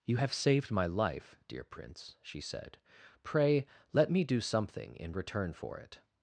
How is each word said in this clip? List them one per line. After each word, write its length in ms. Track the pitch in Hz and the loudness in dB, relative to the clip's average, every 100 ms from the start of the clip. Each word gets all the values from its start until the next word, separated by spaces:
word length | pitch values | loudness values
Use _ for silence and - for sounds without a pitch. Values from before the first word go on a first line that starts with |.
"You 140 | - | 0
have 180 | 117 131 | 0 0
saved 380 | - 143 139 - | 2 4 4 2
my 140 | 104 | 0
life, 500 | 87 92 104 69 - - - | 0 2 0 -2 -12 -20 -12
dear 160 | 64 | -12
prince," 500 | - - 58 - - - | -10 -14 -14 -16 -18 -18
she 180 | - 73 | -14 -12
said. 380 | - 60 55 - _ - - _ | -8 -10 -10 -20 _ -20 -20 _
"Pray 460 | - 156 147 147 135 - _ | -2 2 6 4 2 -16 _
let 180 | 143 151 | 2 4
me 140 | 180 | 4
do 160 | 160 123 | 4 2
something 560 | - 113 107 - - | 2 0 -2 -8 -12
in 160 | 60 82 | -10 -6
return 400 | 87 - 107 90 | -6 -4 -2 -4
for 260 | - - - | -4 -10 -10
it." 220 | 110 - _ _ | -14 -20 _ _